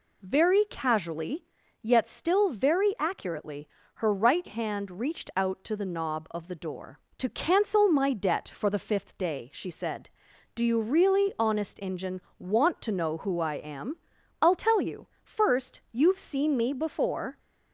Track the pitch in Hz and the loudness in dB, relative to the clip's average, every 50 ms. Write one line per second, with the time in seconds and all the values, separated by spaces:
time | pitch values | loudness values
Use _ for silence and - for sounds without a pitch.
0 | _ _ _ _ - 185 226 294 330 359 381 403 415 415 - - - 262 233 208 | _ _ _ _ -8 0 2 4 4 4 4 2 2 _ -4 -4 0 2 2 2
1 | 160 170 160 156 160 165 262 359 _ _ _ _ _ _ _ _ - 220 240 233 | 0 -4 -6 -6 -4 -4 -6 -8 _ _ _ _ _ _ _ _ 0 4 4 4
2 | - - - - - 330 359 403 415 370 247 196 254 277 330 370 403 415 - - | 4 2 -8 -4 0 0 2 2 2 2 0 0 0 2 2 2 2 0 0 0
3 | 285 339 381 - - 185 165 151 - 156 147 147 147 _ _ _ _ _ _ - | -4 -4 -4 -6 -6 -6 -6 -6 -8 -10 -10 -10 -12 _ _ _ _ _ _ -2
4 | - 214 202 190 202 240 311 359 349 - - 226 226 214 208 202 202 185 180 185 | 0 0 2 4 4 4 4 4 -2 -6 -6 -4 -4 -2 -4 -4 -6 -8 -6 -6
5 | 233 294 330 - - - - 190 190 190 190 _ _ - 214 196 202 185 175 165 | -6 -6 -6 -6 -12 -4 -2 0 0 0 -2 _ _ -8 -6 -4 -4 -4 -4 -4
6 | 165 156 156 156 160 - - 170 165 175 180 156 - 160 135 90 - - 143 _ | -2 -2 -4 -6 -6 -8 -10 -10 -8 -8 -10 -8 -6 -8 -8 -8 -12 -14 -18 _
7 | _ _ _ - - - _ - - - 359 403 415 - - 415 415 392 320 277 | _ _ _ -6 -6 -6 _ -4 0 2 4 4 4 4 4 4 4 4 4 2
8 | 269 277 262 190 185 190 165 - - - - - - 202 196 196 - - 214 196 | 2 0 -2 0 0 0 0 0 -4 -10 -8 -2 -2 0 0 -2 -2 -2 -2 -2
9 | - - _ _ 185 170 147 135 120 127 - - - - - - 180 165 139 110 | -2 -6 _ _ -4 -4 -4 -6 -8 -12 -14 -10 -8 -8 -6 -4 -4 -6 -6 -6
10 | - - _ _ _ _ _ - _ _ _ - 233 233 233 226 214 220 269 330 | -10 -18 _ _ _ _ _ -20 _ _ _ -2 0 2 2 2 0 2 4 4
11 | 370 392 381 392 403 392 - - 226 220 214 208 208 - - - 196 190 190 175 | 4 4 4 4 2 0 0 0 0 2 2 0 -2 -4 -6 -6 -6 -6 -4 -4
12 | 185 185 185 185 _ _ _ _ 180 180 202 226 269 349 - _ - 240 208 180 | -4 -6 -6 -8 _ _ _ _ -4 0 2 4 4 2 2 _ -4 -2 -2 0
13 | 165 160 156 160 - 202 180 170 165 156 151 147 - 151 147 135 147 233 330 _ | 0 -2 -2 -2 -4 -4 -2 0 -2 -2 -4 -6 -8 -8 -10 -8 -8 -8 -10 _
14 | _ _ _ _ _ _ _ _ - 339 370 - - 440 453 403 254 165 151 - | _ _ _ _ _ _ _ _ 4 4 4 4 2 2 2 2 2 -2 -6 -8
15 | - _ _ _ _ _ - - 427 359 247 262 - - - - _ _ - 226 | -14 _ _ _ _ _ 0 2 2 4 4 2 0 -6 -12 -14 _ _ 0 4
16 | 294 359 381 - - - - 269 294 311 294 240 226 254 285 254 311 320 - - | 4 4 4 2 -4 -4 -2 0 0 2 2 2 2 0 0 -2 -4 -4 0 0
17 | 262 190 147 139 156 240 285 _ _ _ _ _ _ _ | 0 0 0 -2 -4 -6 -8 _ _ _ _ _ _ _